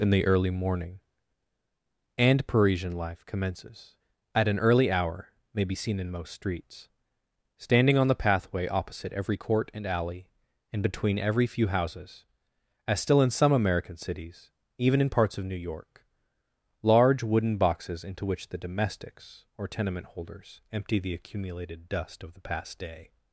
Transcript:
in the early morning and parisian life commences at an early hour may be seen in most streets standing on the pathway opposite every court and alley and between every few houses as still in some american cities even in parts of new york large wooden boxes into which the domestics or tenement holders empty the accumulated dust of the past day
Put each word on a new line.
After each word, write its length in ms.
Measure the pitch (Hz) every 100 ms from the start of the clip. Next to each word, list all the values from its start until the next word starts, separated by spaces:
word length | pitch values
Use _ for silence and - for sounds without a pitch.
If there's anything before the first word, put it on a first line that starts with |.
in 80 | 101
the 160 | 98
early 240 | 90 95 92
morning 500 | 90 92 90 85 95 _ _ _ _ _ _ _ _ _ _ _ -
and 300 | 123 135 -
parisian 500 | 117 101 90 90 87
life 260 | 82 80
commences 760 | - 101 92 90 - 113 - _ _ _ _
at 140 | 113 107
an 100 | 101
early 320 | 113 123 120
hour 400 | 92 87 87 - _ _
may 100 | 107
be 120 | 95
seen 240 | 98 - 98
in 100 | 90
most 240 | 87 85
streets 560 | - 101 85 _ - - _ _ _ _ _ _
standing 440 | _ - 123 131 139
on 80 | 131
the 160 | 127
pathway 440 | 110 95 - 92 90
opposite 460 | 95 - - 98
every 240 | 101 98
court 340 | 101 - 110 -
and 120 | 110
alley 440 | 98 87 85 90 - _ _ _ _
and 120 | 107
between 360 | 98 - 107 98
every 280 | 101 110 120
few 200 | - 107
houses 580 | 95 85 - 78 - _ _ _ _ _ _ -
as 140 | 104
still 200 | - 143
in 80 | 127
some 220 | - 147
american 460 | 139 101 87 - 85
cities 560 | - 85 85 - _ _ _ -
even 240 | 127 135
in 80 | 139
parts 280 | - 107 -
of 60 |
new 180 | 95 92
york 460 | 85 78 - _ _ _ _ _ _ _ _ _
large 400 | 110 110 127 139
wooden 360 | 110 110 113 104
boxes 480 | 92 82 - 82
into 200 | 98 90
which 260 | 98 92 -
the 140 | -
domestics 840 | 90 92 104 - - - - - _ -
or 100 | 101
tenement 400 | - 98 90 82
holders 460 | - 85 85 - - _
empty 280 | 107 - 107
the 160 | 92
accumulated 720 | 85 - 107 95 87 87 82 85
dust 340 | 92 - -
of 120 | 82
the 120 | - -
past 320 | 82 - -
day 320 | 85 80 80 _ _